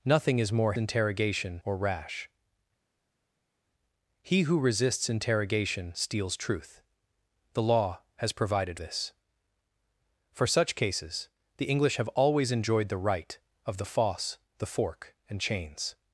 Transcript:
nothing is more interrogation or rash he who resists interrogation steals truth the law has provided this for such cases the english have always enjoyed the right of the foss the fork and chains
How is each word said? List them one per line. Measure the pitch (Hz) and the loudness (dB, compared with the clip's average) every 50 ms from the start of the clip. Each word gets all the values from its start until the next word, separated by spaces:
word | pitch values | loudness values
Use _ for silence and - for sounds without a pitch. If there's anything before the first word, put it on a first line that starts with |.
| _ | _
nothing | 131 139 156 - 147 127 120 | 4 4 4 4 2 2 2
is | 113 98 | 2 2
more | 113 113 113 107 101 | 2 2 2 2 2
interrogation | 120 113 104 - 117 110 107 101 98 107 104 95 - - 95 87 87 - | 0 -2 0 0 0 2 2 2 0 0 0 0 -2 -4 -6 -8 -6 -4
or | 104 98 | -4 -2
rash | 92 101 101 92 80 80 - - - - - _ _ _ _ _ _ _ _ _ _ _ _ _ _ _ _ _ _ _ _ _ _ _ _ _ _ _ _ _ _ _ _ _ _ _ _ _ _ | 0 0 -2 -2 -2 -8 -10 -12 -12 -12 -14 _ _ _ _ _ _ _ _ _ _ _ _ _ _ _ _ _ _ _ _ _ _ _ _ _ _ _ _ _ _ _ _ _ _ _ _ _ _
he | _ - 180 190 | _ 2 2 2
who | 175 143 175 160 | 4 4 2 4
resists | 131 127 110 101 123 131 110 - - - | 4 2 2 4 2 0 0 -2 -2 -2
interrogation | 117 107 - - 113 107 104 98 110 107 101 - - 101 90 87 87 | -2 -2 0 0 0 0 0 0 0 0 0 -2 -4 -6 -8 -10 -6
steals | - - - - 104 98 92 - | -6 -6 -2 -2 -2 -2 -2 -4
truth | - - - 107 80 - - - - _ _ _ _ _ _ _ _ _ _ _ _ _ _ _ | -6 -2 -2 -2 -2 -4 -14 -20 -20 _ _ _ _ _ _ _ _ _ _ _ _ _ _ _
the | 117 113 | 0 2
law | 113 117 113 104 92 90 - _ _ _ | 4 4 4 4 0 -4 -10 _ _ _
has | - 120 110 - | -6 -4 -4 -2
provided | - 113 101 104 98 95 90 85 | -2 0 2 2 0 0 -2 -6
this | - 82 - - - - - _ _ _ _ _ _ _ _ _ _ _ _ _ _ _ _ _ _ _ _ _ _ _ _ _ | -10 -10 -8 -6 -8 -8 -8 _ _ _ _ _ _ _ _ _ _ _ _ _ _ _ _ _ _ _ _ _ _ _ _ _
for | - 127 | 0 0
such | - - 165 170 - - | 4 4 4 2 2 0
cases | - 123 101 90 - - 80 - - - _ _ _ _ _ _ | -2 -2 0 0 -4 -8 -8 -10 -10 -10 _ _ _ _ _ _
the | - 139 | -8 -2
english | 131 139 143 147 139 - | 0 2 2 4 2 2
have | - 113 113 | 0 -4 -2
always | - - 135 147 151 147 135 117 | 2 2 4 4 4 2 0 2
enjoyed | 123 117 107 110 113 110 107 98 | 0 0 2 2 2 2 2 0
the | 104 | -2
right | 92 92 104 98 87 78 _ - - _ _ _ _ _ | -2 0 0 0 0 -4 _ -18 -18 _ _ _ _ _
of | - 104 | -8 -6
the | 95 104 | -6 -8
foss | - - 127 113 104 90 - - - - _ _ _ _ | -2 0 0 0 0 0 -4 -6 -8 -8 _ _ _ _
the | _ 107 | _ -8
fork | - - - 113 87 - _ - - _ _ _ _ | -4 -2 -2 -2 -2 -4 _ -20 -20 _ _ _ _
and | 110 95 | -6 -4
chains | - - 113 92 82 76 73 - - - - _ _ _ | -2 -2 -2 -4 -4 -8 -10 -10 -10 -10 -10 _ _ _